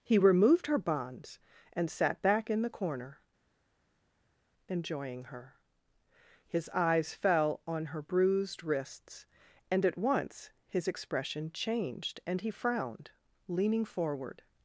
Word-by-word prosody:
He 225 - +5
removed 200 - +8
her 295 -1 +2
bonds 125 -6 -4 0.4
and 170 -1 -1
sat - - 0
back 215 +3 +3
in 220 +1 +1
the 235 - -1
corner, 140 - -6 1.5
enjoying 140 -8 -5
her. 125 +1 -15 0.9
His 170 -1 -3
eyes 165 -2 +2
fell 160 -6 +2
on 160 -1 -3
her 155 +1 -7
bruised 190 +3 +1
wrists, 150 -4 -5 0.4
and 190 +1 +2
at 175 -2 +2
once 265 +8 -1 0.2
his 185 -3 -2
expression 155 -2 -4
changed, 220 -2 -3
and 180 +1 -2
he 225 - -3
frowned, 240 +3 -3 0.4
leaning 215 +5 +1
forward. 145 - -5
175 Hz, 125 wpm, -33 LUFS, 155-200 Hz, 1.5 s, removed